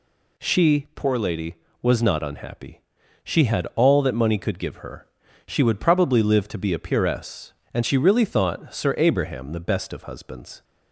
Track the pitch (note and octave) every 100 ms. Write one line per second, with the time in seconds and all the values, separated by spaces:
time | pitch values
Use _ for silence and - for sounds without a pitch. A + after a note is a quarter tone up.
0 | _ _ _ _ - - E3 D3 - -
1 | C#3 B2+ G2 E2 E2 - _ _ B2 A#2+
2 | A2+ D#2 D2 C#2+ D2 - C2+ - _ _
3 | _ _ - E3 B2 G#2 E2+ - C3 C#3+
4 | C3+ A2+ A2+ G#2+ - F2 E2 - C2 B1+
5 | _ _ _ _ - - A#2+ G#2+ - F3+
6 | D#3+ B2 G#2+ G#2+ G2 G2+ G2+ E2+ - B2+
7 | F2+ C#2+ - - - _ _ A#2+ A#2+ C3+
8 | D#3 A3+ A3 A2 F#2 - D3 - C#3+ -
9 | E3 F#2+ D#2 C2+ C#2 E2 F2 F#2+ - C#2+
10 | - B1 - B1+ - - _ _ _